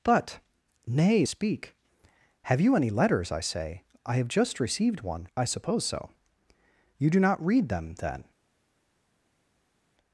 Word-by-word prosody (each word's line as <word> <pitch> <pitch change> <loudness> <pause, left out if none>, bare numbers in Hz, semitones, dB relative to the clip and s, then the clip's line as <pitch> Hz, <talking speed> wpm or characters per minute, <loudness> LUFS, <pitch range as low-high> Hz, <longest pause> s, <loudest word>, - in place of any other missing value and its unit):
"But" - - +2 0.5
"Nay, 170 - +4
speak. 210 -1 -4 0.7
Have 130 +3 +1
you 250 +8 +5
any 130 -7 +2
letters, 100 - +2
I - - -3
say?" 80 +4 -5 0.2
"I 120 - -2
have 125 -1 0
just 230 - 0
received 215 - 0
one?" 90 -2 -8
"I 125 - +1
suppose - - -2
so." - - -5 0.9
"You 150 +3 +2
do 190 - +5
not 190 -3 +3
read 240 +8 +3
them, 80 -2 -6
then?" - - -7
150 Hz, 135 wpm, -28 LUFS, -, 0.9 s, you